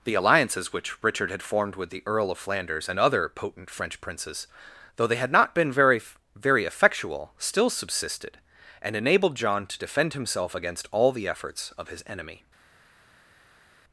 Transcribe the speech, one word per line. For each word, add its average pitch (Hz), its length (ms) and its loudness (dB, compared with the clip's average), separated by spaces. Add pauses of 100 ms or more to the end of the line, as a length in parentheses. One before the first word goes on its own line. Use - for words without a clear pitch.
The 113 120 -2
alliances 104 580 4
which - 300 -8
Richard 107 260 0
had 92 140 -8
formed 104 320 -2
with 90 160 -8
the 95 160 -10
earl 104 240 0
of 87 80 -6
Flanders, 87 500 -4
and 92 100 -2
other 107 300 2
potent - 400 -10
French - 320 -8
princes, - 460 -10 (480)
though 117 120 2
they 110 80 2
had 127 160 -2
not 196 240 6
been 160 160 2
very 131 300 6 (340)
very 120 300 2
effectual, 82 720 2
still 233 320 2
subsisted, - 720 -6 (420)
and 107 140 -6
enabled 156 400 4
John 101 320 0
to - 120 -12
defend 151 340 -2
himself 101 420 -4
against 85 360 -8
all 120 200 4
the 113 160 -6
efforts - 500 -8
of 82 120 -12
his 82 180 -14
enemy. 82 380 -14 (1500)